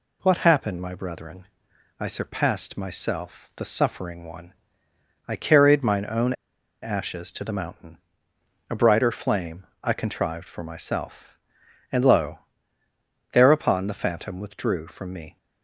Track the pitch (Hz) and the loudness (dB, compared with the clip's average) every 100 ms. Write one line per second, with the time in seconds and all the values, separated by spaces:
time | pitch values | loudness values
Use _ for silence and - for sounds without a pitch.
0 | _ _ 185 175 170 147 110 87 90 90 | _ _ 2 4 4 4 0 -6 -8 -8
1 | 92 82 80 92 87 _ _ _ _ _ | -8 -8 -14 -16 -20 _ _ _ _ _
2 | 104 - - - 139 107 - - 95 - | -4 -4 -6 -2 0 0 -4 -4 -4 -2
3 | - 87 90 - - - 101 - 135 - | -2 -4 -8 -16 -20 -8 -4 0 0 -2
4 | 90 85 85 85 87 _ _ _ _ _ | -10 -10 -12 -14 -16 _ _ _ _ _
5 | _ _ - 113 - 151 143 143 123 101 | _ _ -10 -8 4 6 8 6 4 0
6 | 101 113 123 - _ _ _ _ 117 101 | 0 -2 -2 -4 _ _ _ _ -6 -6
7 | - 90 87 - 104 101 85 - 82 82 | -6 -8 -8 -8 -6 -4 -6 -10 -20 -20
8 | _ _ _ _ _ _ _ 110 117 107 | _ _ _ _ _ _ _ 2 4 6
9 | 120 - - 101 85 85 - _ - - | 2 0 -2 -2 -2 -10 -18 _ -4 -2
10 | 107 - 85 82 - - 82 82 - 95 | -4 -2 -4 -4 -10 -10 -10 -6 -4 -4
11 | 76 - - _ _ _ _ _ _ 127 | -6 -14 -20 _ _ _ _ _ _ 2
12 | 131 95 76 80 _ _ _ _ _ _ | 6 4 2 -10 _ _ _ _ _ _
13 | _ _ _ 120 127 151 - 92 98 101 | _ _ _ 6 6 6 2 0 -2 -4
14 | 95 85 - 92 101 - 120 87 80 - | -4 -4 -8 -8 -10 -6 -4 -4 -6 -10
15 | 92 92 80 _ _ _ | -10 -8 -12 _ _ _